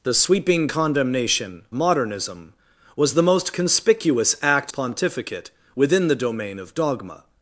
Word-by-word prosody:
The 125 -2 -1
sweeping 180 - +3
condemnation 130 - -1
'Modernism' 100 - -2 0.4
was 145 -2 +2
the 170 +2 +3
most 180 +1 +2
conspicuous 175 - +2
act 145 -1 +1
pontificate 130 -4 -6 0.2
within 165 +7 +2
the 145 - +3
domain 110 -6 -6
of 95 - -17
dogma. 135 - -5
140 Hz, 120 wpm, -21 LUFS, 115-170 Hz, 0.4 s, sweeping